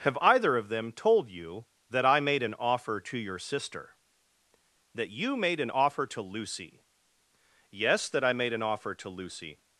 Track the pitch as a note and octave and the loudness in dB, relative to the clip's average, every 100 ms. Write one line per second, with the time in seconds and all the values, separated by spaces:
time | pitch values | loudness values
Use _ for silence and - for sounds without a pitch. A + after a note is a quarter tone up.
0 | C#3+ B2+ F3+ B3+ G3+ B2 G#2 A2+ A2+ - | 0 4 4 6 4 2 0 -4 -4 0
1 | A3 A3+ B2 F2 E2 F#2+ - _ _ B2 | 4 4 2 -10 -10 -12 -14 _ _ 2
2 | B2+ C#3+ C#3+ C#3+ A#2 A2 A#2+ B2 - G#2 | 6 6 4 0 -2 -2 0 0 -2 -6
3 | - B2 G2+ F#2 - C#3+ - E2+ C#2 _ | -4 -8 -6 -8 -6 -6 -6 -12 -16 _
4 | _ _ _ _ _ _ _ _ _ - | _ _ _ _ _ _ _ _ _ -6
5 | G2+ A2 A#3 C#4 F3+ E3 A#2+ C3 C#3+ - | -6 -4 -4 0 0 0 -2 2 2 0
6 | C3+ - F#2+ G#2 G2+ - F#2 _ _ _ | -6 -6 -8 -8 -8 -10 -14 _ _ _
7 | _ _ _ _ _ _ _ G2+ A2 G3+ | _ _ _ _ _ _ _ 0 2 2
8 | - D3 C3 B2 A#2+ A2+ A2 G#2+ G#2 F#2 | 2 2 2 2 0 0 -2 -2 -6 -8
9 | G2+ F#2 F#2 - D#2+ D2 _ | -10 -10 -10 -10 -14 -16 _